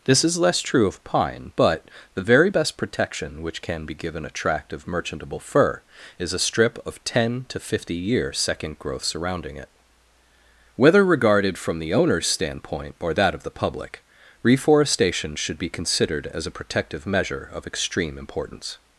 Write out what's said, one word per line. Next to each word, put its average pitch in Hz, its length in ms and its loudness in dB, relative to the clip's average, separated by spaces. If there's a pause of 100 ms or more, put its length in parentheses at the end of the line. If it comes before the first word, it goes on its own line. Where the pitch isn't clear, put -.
This 135 200 4
is 170 140 0
less 175 220 2
true 113 260 4
of - 160 -4
pine, 67 520 -2
but 95 360 2 (240)
the 98 80 -4
very 127 260 8
best 170 300 0
protection 80 640 -6
which 82 200 -8
can 82 220 -6
be 76 100 -8
given 78 300 -8
a 71 60 -10
tract - 420 -2
of 73 140 -12
merchantable 78 540 -6
fir - 420 2 (360)
is 90 160 -4
a 87 40 -4
strip - 460 2
of - 180 -10
ten 120 460 0
to - 100 -10
fifty - 360 -6
year 87 360 -2
second 80 460 -4
growth 67 280 -8
surrounding 80 540 -6
it. - 140 -14 (1040)
Whether 170 300 8
regarded 104 520 4
from 82 220 -4
the 80 160 -4
owner's 135 320 2
standpoint 71 720 -4
or 82 160 -2
that 92 200 2
of 76 100 -14
the - 60 -8
public, - 540 -8 (380)
reforestation 120 960 4
should 78 220 -6
be 87 100 -4
considered 80 580 -2
as 80 180 -8
a 82 120 -10
protective - 500 -6
measure 87 460 -2
of 85 140 -10
extreme 78 520 -4
importance. - 600 -10 (200)